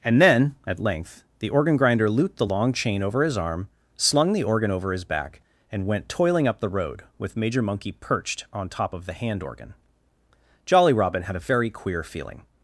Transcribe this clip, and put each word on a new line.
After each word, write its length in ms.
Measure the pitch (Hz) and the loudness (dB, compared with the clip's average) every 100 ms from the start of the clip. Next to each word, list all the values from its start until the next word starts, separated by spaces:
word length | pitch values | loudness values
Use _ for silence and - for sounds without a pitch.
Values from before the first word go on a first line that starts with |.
And 180 | 120 117 | 4 6
then, 340 | 180 123 143 - | 8 6 2 -2
at 140 | - 92 | -8 -2
length, 440 | 107 80 82 - _ _ | -2 -4 -8 -18 _ _
the 100 | 110 | -2
organ 280 | 143 151 147 | 0 2 4
grinder 320 | 131 117 107 | 4 4 2
looped 280 | 113 190 - | 2 0 -2
the 80 | |
long 300 | 107 95 123 | -2 0 0
chain 300 | 123 117 98 | 0 -2 -2
over 200 | 98 123 | -2 -2
his 160 | 156 113 | -2 -2
arm, 300 | 85 82 98 _ _ - | -4 -6 -8 _ _ -4
slung 360 | - 143 165 | 0 2 2
the 120 | 208 | 0
organ 260 | 107 110 107 | 0 0 2
over 220 | 92 95 | 0 -2
his 120 | 92 | -4
back, 360 | 90 76 71 - _ _ _ | -4 -6 -6 -14 _ _ _
and 160 | 104 95 | -6 -2
went 220 | 104 - | -4 -4
toiling 380 | - 175 175 131 | 0 2 2 0
up 140 | 107 | -2
the 80 | 104 | -4
road, 340 | 98 80 60 - _ | -4 -4 -8 -18 _
with 180 | 104 113 | -8 -4
Major 260 | 110 127 | -2 -2
Monkey 300 | 110 101 101 | -2 -4 -8
perched 520 | - - 117 - - - | -14 -4 -4 -4 -10 -10
on 160 | 104 92 | -8 -8
top 240 | - 98 | -4 -6
of 120 | 90 | -6
the 80 | 90 | -10
hand 300 | 82 117 101 | -8 -6 -6
organ, 320 | 76 58 57 - _ _ _ _ _ _ _ _ - | -8 -12 -18 -20 _ _ _ _ _ _ _ _ 4
Jolly 260 | 185 175 | 6 6
Robin 300 | 113 92 92 | 4 2 0
had 140 | 90 | -4
a 40 | 92 | -8
very 300 | - 123 117 | -2 0 0
queer 340 | - 98 85 | -4 -6 -6
feeling. 380 | 76 82 57 - _ _ | -8 -10 -12 -14 _ _